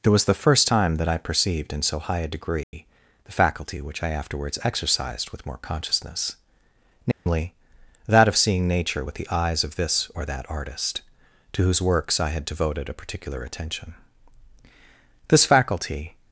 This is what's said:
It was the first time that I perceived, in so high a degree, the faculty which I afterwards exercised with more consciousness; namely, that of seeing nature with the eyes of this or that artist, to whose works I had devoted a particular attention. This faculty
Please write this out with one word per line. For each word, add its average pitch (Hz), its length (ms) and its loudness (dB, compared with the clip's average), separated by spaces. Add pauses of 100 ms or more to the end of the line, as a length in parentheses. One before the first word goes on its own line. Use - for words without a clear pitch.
It 110 60 6
was 104 160 6
the 101 80 4
first - 340 4
time 95 300 4
that 82 140 0
I 82 80 0
perceived, 80 560 -2
in 76 80 -2
so - 180 -2
high 87 200 -2
a 82 80 -2
degree, - 580 -6 (400)
the - 80 -18
faculty 73 480 0
which 73 200 -8
I 82 80 -2
afterwards 73 540 -4
exercised - 680 -4
with - 140 -14
more 65 120 -8
consciousness; - 760 -6 (720)
namely, 85 480 -2 (540)
that 110 200 8
of 98 100 2
seeing 90 280 2
nature 87 380 0
with - 140 -8
the - 160 -8
eyes 85 320 0
of 76 120 -6
this - 380 -2
or 82 120 -6
that 67 220 -8
artist, - 540 -6 (520)
to 92 100 2
whose 92 180 4
works 90 380 2
I 78 100 2
had 76 160 -4
devoted 78 420 -2
a - 120 -10
particular - 420 -8
attention. - 540 -8 (1300)
This - 160 8
faculty 85 680 2 (160)